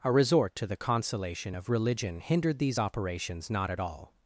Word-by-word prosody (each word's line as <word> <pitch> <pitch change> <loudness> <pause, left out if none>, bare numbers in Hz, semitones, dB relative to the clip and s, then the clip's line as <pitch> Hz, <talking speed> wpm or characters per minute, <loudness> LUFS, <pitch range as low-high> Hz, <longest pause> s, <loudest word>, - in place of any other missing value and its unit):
A 130 - +3
resort 140 +5 +6
to - - -3
the 100 -1 -4
consolation 100 -5 -2
of 90 +4 -9
religion 110 -7 0
hindered 160 - +2
these 135 -4 +1
operations 90 -6 -3
not 95 -3 -1
at 90 - -4
all. 85 -3 -7
110 Hz, 185 wpm, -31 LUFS, 90-125 Hz, -, resort